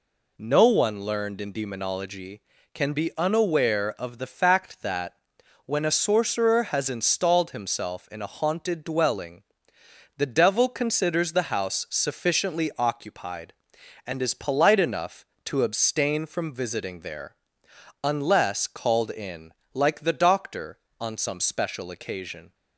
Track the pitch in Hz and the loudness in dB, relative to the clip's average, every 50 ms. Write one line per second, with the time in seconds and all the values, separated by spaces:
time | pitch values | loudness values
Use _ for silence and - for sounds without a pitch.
0 | _ _ _ _ _ _ _ - 107 113 131 165 214 247 233 170 127 110 107 101 | _ _ _ _ _ _ _ -14 -4 4 6 8 8 8 8 4 4 2 0 -4
1 | 98 104 107 104 104 101 101 95 101 101 90 110 107 101 98 95 95 95 95 95 | -4 -2 -2 -2 -2 -4 -6 -6 -8 -6 -6 -6 -6 -6 -6 -6 -4 -4 -4 -4
2 | 98 95 95 95 92 92 101 - _ _ _ _ _ _ _ - 143 143 147 147 | -6 -8 -10 -12 -12 -12 -14 -16 _ _ _ _ _ _ _ -4 -2 -2 0 -2
3 | 165 165 - - 170 190 208 226 226 185 156 147 127 117 107 101 101 107 - - | -2 -4 -2 -2 -2 0 2 2 2 4 4 2 4 4 2 0 0 -2 -4 -6
4 | 120 123 120 113 127 - - - 185 180 185 190 - - - _ - 101 92 90 | -8 -10 -6 -10 -10 -10 -2 2 4 4 4 4 2 -6 -18 _ -6 -4 -4 -4
5 | 87 - _ _ _ _ _ _ _ _ _ _ _ - 143 147 151 156 - - | -4 -8 _ _ _ _ _ _ _ _ _ _ _ -4 -2 0 0 0 0 0
6 | - - 208 220 226 - - 233 233 226 226 233 233 - - 143 139 135 127 117 | 2 4 4 4 2 2 0 2 2 4 4 2 2 0 -2 -2 -2 -2 -4 -2
7 | - - - - 180 170 175 175 175 165 - 117 98 90 - - 98 90 90 90 | 0 -2 0 2 2 4 4 4 2 0 -6 -10 -6 -6 -4 -4 -4 -4 -6 -8
8 | _ _ - 107 104 - - - 156 151 160 170 _ 180 175 160 151 160 156 160 | _ _ -10 -10 -8 -10 -6 -2 -2 -2 -2 -2 _ -4 -6 -4 -4 -2 0 2
9 | 160 143 113 95 90 85 85 95 _ _ _ _ _ _ _ _ _ - - - | 2 2 2 0 -6 -10 -12 -20 _ _ _ _ _ _ _ _ _ -20 -20 -20
10 | - _ _ - 143 135 113 170 165 190 190 220 247 240 247 - 247 233 - - | -20 _ _ -4 -4 0 4 6 6 6 6 4 2 2 2 -2 -2 0 0 0
11 | 185 175 160 170 170 160 160 180 165 - 127 101 98 95 - - - _ - - | 0 0 2 0 -2 2 0 -2 0 0 -2 -2 -2 -2 -4 -6 -6 _ -4 -2
12 | - 151 - - - 175 165 - - 190 156 170 160 156 - - 120 120 - _ | -2 -2 -4 0 -2 0 2 2 0 0 -2 -2 -2 -2 0 2 0 0 0 _
13 | - 104 _ - - 90 90 85 82 - _ _ _ _ _ _ - - - - | -14 -16 _ -12 -10 -8 -8 -8 -10 -14 _ _ _ _ _ _ -20 -20 -20 -16
14 | _ - 131 131 127 117 - _ - - 135 139 160 196 214 196 180 127 104 87 | _ -8 -4 -2 -2 -2 -4 _ -4 -2 2 6 6 6 6 4 2 0 -2 -4
15 | 82 90 - - _ _ _ _ _ - - 139 123 110 107 - - - - 156 | -6 -8 -12 -18 _ _ _ _ _ -4 0 0 0 0 0 0 -2 0 2 0
16 | 143 147 151 151 160 156 - 175 165 160 127 120 127 107 110 110 92 92 90 85 | 0 0 0 -2 -4 -6 -6 -6 -6 -6 -4 -6 -6 -4 -4 -4 -4 -6 -10 -8
17 | - 85 76 73 71 76 _ _ _ _ _ _ _ _ - - - - _ _ | -10 -10 -8 -8 -10 -14 _ _ _ _ _ _ _ _ -20 -20 -20 -20 _ _
18 | - 143 151 147 139 156 196 180 127 98 101 - - - _ - - 123 113 117 | -2 -2 -2 0 2 2 4 4 4 2 0 -4 -6 -8 _ -4 0 2 2 2
19 | 113 110 - - 104 95 87 80 80 80 _ _ _ _ _ 127 139 151 151 - | 0 -2 -6 -8 -8 -8 -10 -10 -14 -20 _ _ _ _ _ 0 0 0 0 0
20 | 151 165 165 - 175 175 190 190 - - - 95 80 78 90 _ _ _ _ _ | -4 -4 0 4 4 4 4 2 0 -10 -10 -10 -10 -10 -14 _ _ _ _ _
21 | 117 113 110 104 - - 95 87 - - - - 107 95 - - 92 87 90 _ | -8 -6 -6 -6 -6 -6 -4 -4 -4 -4 -2 -2 -2 -2 -4 -10 -10 -10 -10 _
22 | - - 107 95 92 85 - 82 85 87 _ _ _ _ _ | -8 -8 -8 -8 -8 -10 -12 -14 -16 -20 _ _ _ _ _